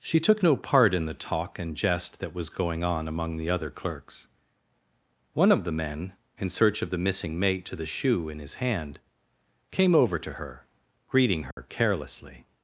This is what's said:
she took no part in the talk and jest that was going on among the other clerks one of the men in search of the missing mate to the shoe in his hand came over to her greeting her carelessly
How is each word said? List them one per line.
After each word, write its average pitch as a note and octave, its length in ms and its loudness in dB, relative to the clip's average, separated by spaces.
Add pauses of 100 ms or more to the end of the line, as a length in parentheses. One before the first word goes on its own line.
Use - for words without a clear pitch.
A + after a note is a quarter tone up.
she - 160 2
took G#3+ 220 4
no D#3+ 160 6
part A#2 380 4
in E2+ 100 0
the D#2 80 -4
talk - 460 -4
and E2 180 -4
jest - 440 0
that E2+ 120 -6
was F2 160 -6
going E2+ 340 -2
on E2 240 0
among E2 300 -4
the D#2+ 140 -2
other D#2+ 180 -2
clerks - 600 -10 (1040)
one F#3+ 180 4
of G2+ 140 2
the D#2+ 100 0
men D#2+ 380 -4 (240)
in F#2+ 100 -4
search G#2+ 340 2
of E2+ 80 -4
the F2 140 -2
missing F2 340 -2
mate F#2+ 280 0
to F#2+ 100 -10
the D#2+ 100 -6
shoe F2 440 -2
in D2+ 80 -8
his D2 180 -12
hand F2 440 -4 (680)
came F#3 240 2
over A2+ 240 4
to D2+ 160 -8
her C2+ 320 -12 (440)
greeting G#2 340 2
her - 240 -12
carelessly E2 800 -4 (180)